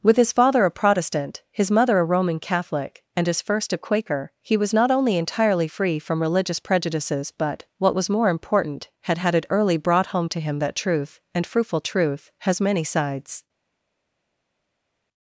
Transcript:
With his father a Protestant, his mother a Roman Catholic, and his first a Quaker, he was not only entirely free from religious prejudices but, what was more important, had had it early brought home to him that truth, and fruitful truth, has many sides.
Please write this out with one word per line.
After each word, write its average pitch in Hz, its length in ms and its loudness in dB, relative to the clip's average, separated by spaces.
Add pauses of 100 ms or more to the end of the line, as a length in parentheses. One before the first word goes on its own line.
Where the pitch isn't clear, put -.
With 220 140 6
his 240 140 4
father 247 340 4
a 170 60 0
Protestant, 170 800 -2
his 190 180 -2
mother 214 300 4
a 170 60 2
Roman 175 340 0
Catholic, - 640 -6 (120)
and 170 120 0
his 170 120 -2
first 214 320 -4
a 185 60 -2
Quaker, 160 540 -4 (100)
he - 160 0
was 202 160 -2
not 226 160 4
only 262 260 2
entirely 175 520 0
free 160 340 -2
from 160 220 -4
religious 170 400 -2
prejudices 156 760 -2
but, 151 280 -4 (140)
what 190 160 2
was 185 140 -2
more 208 200 2
important, 165 580 -2 (140)
had 165 160 -2
had 175 180 0
it 165 140 2
early 196 280 2
brought 175 300 2
home 170 220 -2
to 165 120 -6
him 151 180 -4
that 147 180 -2
truth, 156 420 -2 (160)
and 175 100 0
fruitful 220 360 -2
truth, 151 580 -2
has 185 220 -2
many 196 240 0
sides. 143 580 -4 (1800)